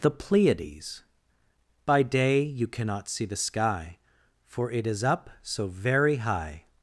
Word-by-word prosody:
The 150 - +5
Pleiades 145 - +1 0.8
By 145 -1 +6
day 135 +1 +3
you 140 -5 -3
cannot 105 -4 -5
see 115 - -3
the 100 -1 -8
sky 100 -7 -2 0.5
For 120 0 -4
it 115 -1 -2
is 110 -2 -2
up - - +1
so 105 - -4
very 135 +11 +2
high. 85 - -5
115 Hz, 140 wpm, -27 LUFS, 100-135 Hz, 0.8 s, By